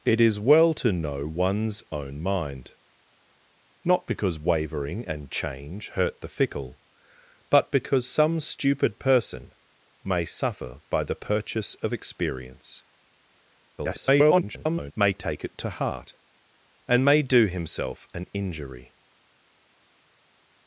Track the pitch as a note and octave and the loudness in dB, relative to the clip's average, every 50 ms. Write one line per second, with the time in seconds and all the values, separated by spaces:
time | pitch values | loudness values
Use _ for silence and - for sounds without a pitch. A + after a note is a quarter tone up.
0 | _ B2 A2+ A2 A#2 A2+ G#2 G#2 G#2 B2 D3+ D#3+ E3 E3+ D#3 - - A2+ F#2 F2 | _ 2 4 6 6 4 4 2 4 6 6 6 6 4 2 2 0 0 0 2
1 | D#2+ D2+ C#2+ C#2+ C#2+ D#2+ D#2+ E2 F2+ F#2 G2+ G#2 A2 A2 G#2 - - _ - D2 | -2 -2 -2 -4 -4 -4 0 0 2 2 2 0 -2 -2 -4 -6 -8 _ -8 -6
2 | C#2+ C#2 C#2 D2 E2 F#2+ G2 F#2 D#2+ C#2+ C#2 C2 - - - _ _ _ _ _ | -6 -6 -8 -4 -2 -2 -2 0 -2 -4 -6 -8 -12 -16 -20 _ _ _ _ _
3 | _ _ _ _ _ _ _ _ _ _ _ _ _ _ _ _ _ E3 F3+ - | _ _ _ _ _ _ _ _ _ _ _ _ _ _ _ _ _ 0 0 0
4 | - - A2 - G#2+ F#2+ E2 D2+ D2 E2+ E2+ D#2+ D#2+ C#2+ D#2 D2 C#2+ C#2+ E2+ G#2+ | 0 -4 -4 0 0 -2 -2 0 0 0 2 2 0 -2 -4 -4 -4 -4 -4 -6
5 | - - D#2+ D2+ D2 C#2+ - - - D2+ C2+ C2+ C#2+ D2 F2 G#2 - - - F#2+ | -6 -6 -8 -8 -8 -8 -6 -6 -6 -6 -8 -8 -10 -10 -10 -10 -10 -8 -2 0
6 | F#2 E2 - _ - D#2 - - C#3 - - D2 C2+ B1+ C2 _ _ _ _ _ | 0 0 -2 _ -14 -14 -2 -2 -2 -2 -2 -8 -8 -8 -12 _ _ _ _ _
7 | _ _ _ _ _ _ _ _ _ _ C#3+ C#3+ - _ - C3 - - C#3 C3 | _ _ _ _ _ _ _ _ _ _ 2 2 4 _ 0 0 2 2 0 0
8 | A#2+ - - - D3+ D#3+ E3 E3 - - - - - C#3 C#3 C3+ C#3 A#2 G#2 _ | 0 0 2 2 2 2 2 -2 -4 -6 -6 -2 0 0 2 2 0 -2 -2 _
9 | - C3 C3 B2 - - - B1 B1 B1 _ _ _ _ _ _ _ _ _ _ | 2 4 4 4 2 0 -8 -10 -12 -16 _ _ _ _ _ _ _ _ _ _
10 | _ F#2+ F#2+ F2 E2+ - - - C#3 B2 G#2+ - - B1+ B1 C#2+ _ _ - D#2 | _ 0 0 0 0 -2 -2 -2 -2 -2 -2 -4 -10 -10 -10 -14 _ _ 0 0
11 | D#2 D2+ E2 - - - G#2+ G#2+ G#2 - - A2+ G#2 - - _ - G#2+ A#2+ - | 0 0 -4 -6 -2 -2 -2 -2 -2 -2 -4 -4 -4 -4 -6 _ -4 -4 -4 -4
12 | - - - - F2 D#2 C2+ B1+ B1+ B1+ B1+ - - - - - _ _ _ _ | -8 -12 -4 -2 -2 -2 -2 -4 -10 -12 -16 -16 -12 -12 -12 -12 _ _ _ _
13 | _ _ _ _ _ _ _ _ _ _ _ _ _ _ _ - D2 D#2+ E2 - | _ _ _ _ _ _ _ _ _ _ _ _ _ _ _ -6 -6 -6 -6 -4
14 | - - C#3 D3 D3+ D3+ E3 F#3 E3 G2+ - C2 - D#3+ E3 E3 C#3+ C#2+ _ G#2+ | 0 2 4 6 6 6 6 4 2 0 -10 -6 -4 -4 -2 -2 -6 -6 _ 2
15 | G2+ G2+ G2 - - F2 D#2 - - - _ - - G#2+ F#2 - C#3 A#2 C#2 B1 | 2 2 2 0 -4 -4 -4 -4 -6 -8 _ -6 -6 -6 -4 -2 -4 -4 -4 -6
16 | A#1+ - - _ _ _ _ _ _ _ _ _ _ _ _ _ _ - B2 B2 | -10 -16 -20 _ _ _ _ _ _ _ _ _ _ _ _ _ _ 0 2 4
17 | C3 C#3 D3 D#3 D3 B2+ B2+ B2 A2+ F#2 E2+ F2+ E2+ D#2 - - C#2+ C2 B1+ - | 6 6 4 4 4 4 6 6 6 6 2 -2 -4 -4 -4 -4 -4 -4 -6 -8
18 | - _ - F2+ F2+ _ - G2+ G2 F#2 D#2+ D#2 C#2+ C2 C2 B1 B1+ - _ _ | -14 _ -8 -8 -8 _ -4 -4 -4 -4 -4 -6 -8 -8 -10 -14 -16 -20 _ _
19 | _ _ _ _ _ _ _ _ _ _ _ _ _ _ _ _ _ _ _ _ | _ _ _ _ _ _ _ _ _ _ _ _ _ _ _ _ _ _ _ _
20 | _ _ _ _ _ _ _ _ _ _ _ _ _ | _ _ _ _ _ _ _ _ _ _ _ _ _